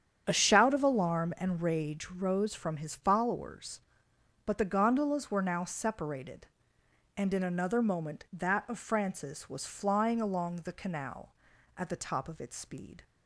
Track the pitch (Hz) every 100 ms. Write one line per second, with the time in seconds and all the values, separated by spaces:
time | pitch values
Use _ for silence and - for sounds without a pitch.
0 | _ _ - - - 202 247 277 277 240
1 | 175 165 165 - 185 170 170 160 151 151
2 | - 180 190 190 208 - 170 156 156 -
3 | - 208 240 175 - - - - _ _
4 | _ _ _ _ - 208 190 196 214 254
5 | 294 285 - 202 185 175 180 - 220 220
6 | 151 135 131 - - _ _ _ _ _
7 | _ - 196 190 180 175 180 233 220 175
8 | 156 - - 175 180 202 - 226 - 220
9 | 196 - 139 - - 208 - - 202 202
10 | 226 233 214 185 175 175 170 - 190 156
11 | 135 - - _ _ _ _ - 180 170
12 | - 139 151 160 - - - - - -
13 | - _